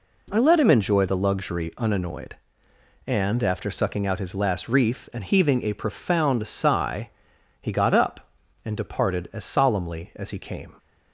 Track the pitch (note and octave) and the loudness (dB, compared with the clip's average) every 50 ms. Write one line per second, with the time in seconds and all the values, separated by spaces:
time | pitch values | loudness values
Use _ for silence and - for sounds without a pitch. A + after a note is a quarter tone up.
0 | _ _ _ _ _ - F#3 G#3+ B3 D4+ F4 D#4+ D4 G3+ D3 A2+ G2 - G#2 G2 | _ _ _ _ _ -2 0 2 4 6 6 6 6 6 6 4 4 4 4 4
1 | G2 F2+ G2 F#2 F#2+ G2 G2 F#2+ F2+ - E2+ F2 E2 E2 - - A#2+ A2 G#2 F#2 | 4 2 2 0 2 0 0 0 -4 -4 -4 -4 -4 -4 -4 -2 -2 0 0 0
2 | F2+ E2+ C2+ C2+ C2+ - - _ _ _ _ _ _ _ _ _ _ _ _ _ | -2 -4 -6 -8 -10 -12 -14 _ _ _ _ _ _ _ _ _ _ _ _ _
3 | _ - B2+ G#2 F#2+ G2 G#2+ B2 A#2 F#2+ F#2 - - G#2 - - A2 F#2+ - G#2 | _ -2 -2 0 0 0 0 0 0 0 -2 -2 -4 -6 -2 0 -2 -2 0 -2
4 | G2+ G2 F#2+ F2 G2 F2+ F#2+ G2 G#2 G2 F2+ F2 - - A2+ C#3 B2+ G#2+ B2+ - | -2 0 -2 -2 -4 -6 -2 -2 0 0 0 -2 -2 0 2 2 2 2 0 -4
5 | - - - A#2+ F#2+ - G3+ F#3+ F3 D3 C3 B2 - G#2+ G#2 - - G#2+ - - | -10 -10 -10 -10 -2 2 2 4 4 4 2 2 0 -2 -4 -2 -4 -6 -6 -6
6 | - - F3 E3+ D#3 C#3+ C3 A#2 G#2 - - - - D3+ C3 E2+ D2 A1 B1+ F#2+ | -4 -2 0 0 2 2 0 0 -2 -2 -4 0 2 2 2 2 0 -2 -4 -6
7 | A#2 - _ _ _ _ _ _ _ _ _ _ - - F#2+ G#2+ G2 A#2 D#3 G#3 | -8 -10 _ _ _ _ _ _ _ _ _ _ -8 -4 0 2 2 4 4 2
8 | - - - - - _ _ _ _ _ _ _ _ A2 G#2+ G2+ G#2+ - - - | 2 0 -4 -12 -20 _ _ _ _ _ _ _ _ -6 -4 -4 -6 -6 -2 0
9 | A#2+ G2 F2+ F2+ F2 - - G#2+ - - - D3 C#3 C3 A2 F#2+ F2 E2+ E2+ E2 | 0 0 0 -2 -4 -6 -10 -10 -8 -2 0 2 2 2 2 0 -2 -4 -6 -8
10 | E2 - _ - G2+ - - F#2+ - - G2 D2 - D#2+ - - _ _ _ _ | -8 -12 _ -10 -8 -8 -8 -10 -10 -10 -10 -10 -10 -14 -20 -20 _ _ _ _
11 | _ _ | _ _